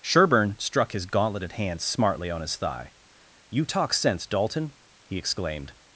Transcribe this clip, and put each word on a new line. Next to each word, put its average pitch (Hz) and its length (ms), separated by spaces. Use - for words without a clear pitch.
Sherburne 120 560
struck - 360
his 92 120
gauntleted 101 480
hand 90 260
smartly 87 520
on 82 100
his 78 140
thigh. 62 360
"You 143 140
talk 170 280
sense, 98 320
Dalton!" 113 480
he 95 140
exclaimed. 78 540